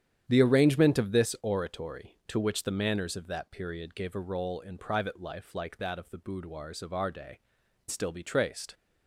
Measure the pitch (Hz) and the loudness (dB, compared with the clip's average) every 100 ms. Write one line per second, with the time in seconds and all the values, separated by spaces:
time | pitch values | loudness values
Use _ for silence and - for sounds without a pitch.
0 | _ _ - 123 127 131 147 139 156 135 | _ _ 2 6 8 8 8 8 6 6
1 | 104 113 113 - 110 98 85 - 80 65 | 4 2 2 -2 -2 -2 -2 -8 -10 -10
2 | - _ - 110 107 101 - 98 107 104 | -16 _ -4 0 0 0 -2 0 0 0
3 | 87 95 87 85 - - 90 82 85 - | -2 -6 -6 -8 -8 -8 -8 -6 -10 -8
4 | 92 101 92 92 90 90 98 90 - 107 | -6 -6 -4 -4 -2 -6 -10 -12 -2 -2
5 | 98 - 87 95 - 90 85 - 95 87 | -2 -6 -10 -12 -8 -8 -8 -6 -6 -6
6 | - 90 - 95 85 80 76 - 85 90 | -10 -12 -8 -8 -8 -10 -10 -10 -6 -2
7 | 95 78 69 67 _ _ _ _ - - | -4 -4 -14 -18 _ _ _ _ -12 -4
8 | 95 85 - 139 98 - - - _ _ | -4 -4 0 2 2 -4 -14 -16 _ _